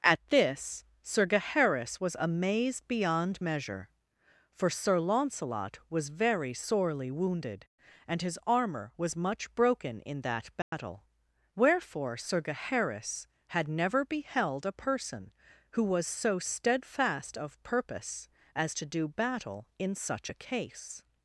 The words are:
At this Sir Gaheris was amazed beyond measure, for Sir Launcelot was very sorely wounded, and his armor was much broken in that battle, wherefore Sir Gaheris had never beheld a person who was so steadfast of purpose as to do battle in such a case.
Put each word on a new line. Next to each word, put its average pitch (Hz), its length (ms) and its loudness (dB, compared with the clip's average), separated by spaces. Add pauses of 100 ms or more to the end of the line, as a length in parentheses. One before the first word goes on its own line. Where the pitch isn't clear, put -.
At 165 160 6 (100)
this 165 540 2 (200)
Sir 202 240 2
Gaheris 190 720 2
was 180 180 -2
amazed 190 680 0
beyond 180 540 0
measure, 139 480 -4 (600)
for 180 200 2
Sir 185 280 2
Launcelot 165 800 0 (100)
was 160 180 0
very 160 460 0
sorely 151 580 0
wounded, 156 540 -2 (420)
and 165 140 0
his 175 260 -4
armor 196 480 2
was 165 200 -2
much 185 400 -2
broken 233 460 2
in 143 180 -6
that 120 360 -2
battle, 104 480 -6 (520)
wherefore 190 600 2
Sir 175 240 0
Gaheris 151 840 -2 (220)
had 165 180 0
never 185 380 2
beheld 208 600 -2
a 196 80 -2
person - 600 -4 (400)
who 233 100 2
was 180 240 2
so 202 320 0
steadfast 240 1000 0
of 147 280 -8
purpose - 640 -4 (260)
as 156 200 0
to 156 120 -4
do 160 220 0
battle 180 580 -4 (140)
in 190 160 -2
such - 340 -4
a 135 60 -8
case. - 720 -8 (180)